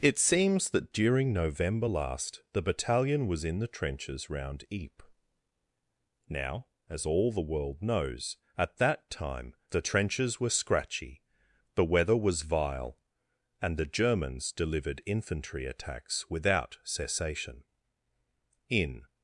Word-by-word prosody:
It 145 -2 +7
seems 190 +2 +6
that - - 0
during 125 +5 +4
November 90 +5 +1
last 70 - -2
the - - +1
battalion 130 +2 +2
was 85 -3 -2
in 85 +4 -2
the 115 - -1
trenches 70 - -6
round 70 -2 -7
Ypres. 90 -9 -10 1.2
Now, - - -5 0.2
as - - -5
all 80 +10 +3
the 85 -7 -2
world 70 -3 -4
knows, 90 - -1 0.2
at - - -1
that - - +2
time 60 -2 -7 0.2
the - - +1
trenches 115 +5 +2
were 120 -3 +3
scratchy, 65 +4 0 0.5
the - - +6
weather 90 +6 +5
was 95 -8 +2
vile, 70 -6 -2 0.6
and 85 - -1
the 80 0 -1
Germans 90 - +1
delivered 80 -3 -2
infantry 100 - -4
attacks - - -5
without 80 -1 +2
cessation. 75 -2 -3 1.1
In 65 -3 +1
85 Hz, 125 wpm, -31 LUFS, 70-115 Hz, 1.2 s, It